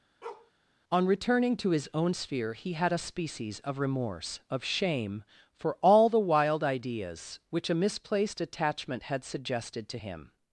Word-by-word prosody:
On 180 +1 +5
returning 245 +6 +3
to 200 -2 -1
his 155 -4 0
own 165 +4 +1
sphere 120 -9 -4
he 175 +11 -7
had 175 +2 +1
a 170 -1 -1
species 120 - -6
of 140 0 -6
remorse, 120 - -3
of 130 -1 -4
shame 115 - -1 0.3
for - - -4
all 215 +5 +9
the 230 -1 +4
wild 155 -4 +3
ideas 115 - -4
which 170 +1 -2
a 175 - +2
misplaced 205 +2 0
attachment 150 - -3
had 135 -2 -4
suggested 120 -3 -6
to 120 - -7
him. 95 - -11
150 Hz, 155 wpm, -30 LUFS, 115-180 Hz, 0.3 s, all